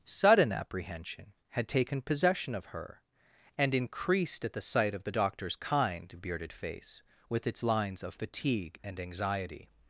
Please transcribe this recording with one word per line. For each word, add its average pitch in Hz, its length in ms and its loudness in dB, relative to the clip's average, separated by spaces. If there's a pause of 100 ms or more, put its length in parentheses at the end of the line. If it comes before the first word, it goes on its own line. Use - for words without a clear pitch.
Sudden 196 460 6
apprehension 92 800 -6 (160)
had 117 180 -2
taken 135 340 2
possession 156 540 2
of 95 120 -6
her, - 340 -10 (560)
and 139 180 4
increased 170 720 0
at 113 80 -4
the - 80 -6
sight 107 340 2
of 92 80 -8
the 104 80 -4
doctor's 98 480 0
kind 90 640 -2
bearded 85 320 -6
face, - 500 -10 (260)
with 117 180 0
its 117 160 -2
lines 107 400 0
of 90 120 -8
fatigue 107 680 -4
and 90 160 -8
anxiety. 92 680 -4 (200)